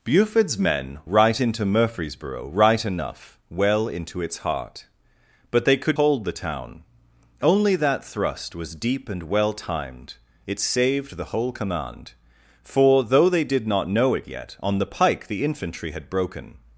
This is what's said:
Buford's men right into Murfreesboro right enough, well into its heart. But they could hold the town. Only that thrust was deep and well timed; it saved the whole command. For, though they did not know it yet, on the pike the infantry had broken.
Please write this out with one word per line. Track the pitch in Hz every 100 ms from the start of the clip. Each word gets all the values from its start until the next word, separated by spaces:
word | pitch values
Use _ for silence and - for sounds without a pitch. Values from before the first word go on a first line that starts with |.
Buford's | - 156 214 226 190 104
men | 90 71 67 71
right | - 104 110 113
into | 120 110
Murfreesboro | 98 107 113 - 78 - 71 62 65
right | 85 107 113
enough, | 110 87 64 - - _ _
well | 85 101 107 110
into | 87 82 90
its | 85 -
heart. | 85 71 58 - - _ _ _ _ _ _
But | 120
they | 127 135
could | 160 147
hold | 147 135
the | 92
town. | - 85 71 58 55 _ _ _ _ _ _
Only | 147 202 208 180
that | 147 131
thrust | - 107 87 67 -
was | 85 78
deep | 78 113 131 -
and | 90
well | 80 101 107
timed; | 104 - 80 67 62 65 - _ _ -
it | 98
saved | - 127 127 139 139 85
the | 80 113
whole | 123
command. | 120 101 85 64 58 - _ _ _ _ _
For, | - 135 135 135
though | 110 135 180
they | 175
did | 127 135 110
not | 98 78
know | 104 131
it | 90 -
yet, | 64 62 -
on | 98 98
the | 95
pike | - 180 95 -
the | 98
infantry | 143 147 87 - 82
had | 78 73
broken. | 95 92 78 57 - -